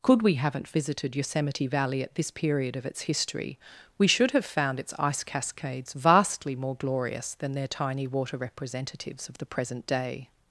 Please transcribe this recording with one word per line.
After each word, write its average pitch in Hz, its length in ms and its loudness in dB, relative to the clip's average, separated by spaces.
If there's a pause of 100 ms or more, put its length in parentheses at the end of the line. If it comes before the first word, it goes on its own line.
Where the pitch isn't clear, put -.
Could 247 200 8
we 208 120 6
haven't 139 320 -2
visited 143 480 -2
Yosemite 143 520 0
Valley 135 340 0
at - 140 -8
this - 160 -2
period 139 440 0
of 131 120 -6
its - 140 -8
history, - 580 -4 (400)
we 202 80 8
should 254 240 4
have 277 140 4
found 139 340 0
its - 180 -10
ice 143 260 0
cascades - 680 -6
vastly 165 640 4
more 131 200 -4
glorious 127 600 -2
than 139 180 -4
their 139 140 -2
tiny 135 400 -2
water 131 280 -2
representatives 127 920 -8
of 131 80 -16
the - 80 -6
present 123 400 -4
day. 127 460 -2 (180)